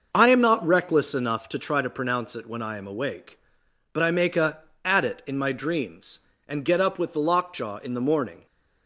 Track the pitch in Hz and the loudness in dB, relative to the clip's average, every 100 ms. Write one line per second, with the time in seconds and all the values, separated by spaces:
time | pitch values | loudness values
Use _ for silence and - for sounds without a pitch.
0 | _ 185 233 254 233 220 170 175 175 156 | _ 4 6 8 6 4 4 2 4 2
1 | - 135 123 113 - 131 - 143 127 - | 2 0 0 -2 -4 -8 -2 -2 -2 -4
2 | 123 123 113 117 113 117 110 104 98 101 | -2 -2 -4 -10 -10 -8 -6 -8 -10 -6
3 | 135 90 - - _ _ _ _ _ 156 | -6 -6 -16 -20 _ _ _ _ _ -2
4 | 165 175 175 170 156 151 _ _ 185 196 | 0 2 2 2 0 -2 _ _ 0 2
5 | 127 - - 135 135 131 143 170 117 87 | 0 -6 -8 -4 -2 -2 -2 -2 -4 -10
6 | - - _ _ - 147 135 175 190 185 | -16 -16 _ _ -10 -6 0 2 0 0
7 | 170 151 151 175 175 - 113 101 127 123 | -4 -2 0 0 0 -8 -8 -8 -6 -4
8 | 131 156 110 85 _ _ _ _ | 0 0 -2 -8 _ _ _ _